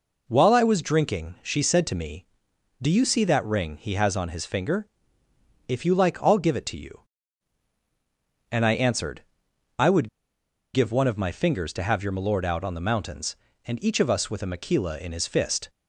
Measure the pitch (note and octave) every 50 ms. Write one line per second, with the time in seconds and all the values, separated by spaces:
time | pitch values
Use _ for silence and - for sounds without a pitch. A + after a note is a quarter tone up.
0 | _ _ _ _ _ _ A#2 B2+ D#3+ G3+ A#3 B3 A#3 A3+ A3 F3 C#3 - D3 D#3+
1 | D3+ - G#2 E2+ D#2+ E2 F2+ - _ - - D3 C#3 - - F3+ D#3+ - - F2
2 | D#2+ D2+ D2+ E2+ _ _ _ _ _ _ _ _ _ _ _ _ B2 D3 F3 A3+
3 | C4+ - - A#3 G#3+ F3+ D3+ B2+ - G#2+ G#2+ G#2 F2 D#2 D2+ D2+ - G#2 F#2+ F#2
4 | G#2+ G2+ F#2 G2 F2+ E2 E2 E2 - - - G2+ F#2 A#2 E3+ G#3+ G#3 _ _ _
5 | _ _ _ _ _ _ _ _ _ _ _ _ _ - B2+ A#2+ - E3+ F#3 F3+
6 | F#3+ F3 - - - D#3 G#3 G#3 D3 E3 C#3 G#2+ - - - D2+ D2 D2+ - -
7 | _ _ _ _ _ _ _ _ _ _ _ _ _ _ _ _ _ _ _ _
8 | _ _ _ _ _ _ _ _ _ _ A#2 A#2 A#2 A2 A2 - B2+ B2+ A2+ -
9 | F2 D2 C2 - _ _ _ _ _ _ _ _ _ _ _ - B2 E3 G3 F3
10 | A#2+ G#2+ _ _ _ _ _ _ _ _ _ _ _ _ - C3 A#2+ G2+ A2+ B2+
11 | C3+ B2+ G#2 G#2 G2 F2+ E2+ - - F3 C#3 F#2+ E2 D2+ - F#2 F2+ G#2+ A2+ G2
12 | G2 G2+ F#2+ F#2+ F#2+ G#2 G#2 F#2+ F2+ F2 E2+ E2 F#2+ G2 F2 E2 F2 G#2 A#2 G#2+
13 | - - D#2 C#2+ - - - _ _ _ _ _ _ - A#2 A#2 - A3 G#3+ -
14 | F3+ B2+ G#2 F#2 - - G#2+ F#2+ G2+ F#2 F2 - - - F3 C#3+ F#2+ E2+ D2+ D2
15 | E2+ F2 E2 E2+ - - - D#3 G2+ - - - - - _ _ _